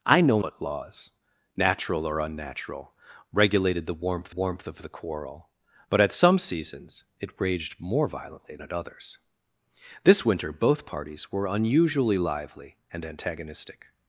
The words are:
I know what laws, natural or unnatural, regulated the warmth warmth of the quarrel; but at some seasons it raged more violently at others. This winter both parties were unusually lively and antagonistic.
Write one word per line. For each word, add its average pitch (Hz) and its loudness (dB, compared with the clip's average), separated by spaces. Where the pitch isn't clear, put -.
I 160 6
know 117 6
what - -6
laws, 73 -8
natural 92 0
or 78 -2
unnatural, 76 -8
regulated 95 4
the 87 -4
warmth 87 -4
warmth 90 -4
of - -12
the - -14
quarrel; 76 -10
but 101 6
at 101 6
some 185 6
seasons 76 -8
it - -10
raged 90 -4
more 110 -2
violently 76 -12
at 71 -12
others. - -8
This 202 6
winter 87 0
both 123 0
parties 76 -8
were 98 -4
unusually 117 2
lively 76 -4
and 85 -8
antagonistic. 78 -10